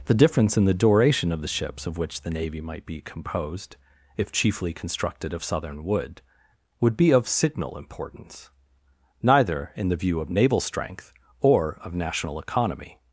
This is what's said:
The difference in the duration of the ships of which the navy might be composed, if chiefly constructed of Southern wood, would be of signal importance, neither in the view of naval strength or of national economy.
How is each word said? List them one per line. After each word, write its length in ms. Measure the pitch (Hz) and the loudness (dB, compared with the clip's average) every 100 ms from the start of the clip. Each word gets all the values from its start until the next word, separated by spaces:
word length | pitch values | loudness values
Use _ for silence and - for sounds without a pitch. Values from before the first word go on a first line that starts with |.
The 80 | - | 2
difference 420 | 113 156 - 107 - | 6 6 6 2 4
in 80 | |
the 80 | 98 | 2
duration 580 | 92 110 104 131 143 87 | 4 4 6 4 2 -2
of 100 | 82 | -4
the 60 | 76 | -4
ships 380 | - 73 - | -6 -6 -6
of 120 | 87 82 | -8 -6
which 240 | 80 - | -6 -6
the 100 | 85 | -8
navy 280 | 82 80 78 | -6 -6 -6
might 260 | 80 78 | -10 -12
be 160 | - 78 | -12 -12
composed, 760 | - 82 73 90 76 90 - - _ _ _ - | -12 -12 -6 -6 -6 -10 -12 -20 _ _ _ -8
if 140 | 101 | -4
chiefly 420 | - 110 - 90 | 0 0 0 -6
constructed 600 | 82 87 - 85 - 78 | -6 -8 -4 -4 -4 -8
of 100 | 85 | -6
Southern 400 | - 82 78 73 | -4 -4 -4 -10
wood, 380 | 82 95 65 - _ _ _ _ _ _ | -2 -2 -4 -14 _ _ _ _ _ _
would 160 | 117 113 | 0 4
be 140 | 170 | 6
of 160 | 127 - | 6 4
signal 500 | - 156 - 71 - | 0 0 -2 -8 -8
importance, 760 | - - - - - - - _ _ _ _ _ _ _ | -12 -10 -10 -12 -18 -20 -20 _ _ _ _ _ _ _
neither 520 | 117 139 101 73 71 | 4 6 4 -2 -6
in 140 | - 95 | -4 0
the 80 | 85 | 2
view 240 | 90 82 | 0 0
of 100 | 78 | 0
naval 300 | 92 131 107 | 2 4 2
strength 520 | - - - 92 - _ _ _ | -2 -6 -8 -12 -20 _ _ _
or 380 | - 120 78 - | 4 4 2 -6
of 120 | 85 | -8
national 440 | 87 82 - 80 76 | -4 -4 -4 -6 -8
economy. 600 | - 123 113 69 - - _ | -4 -2 -2 -4 -12 -20 _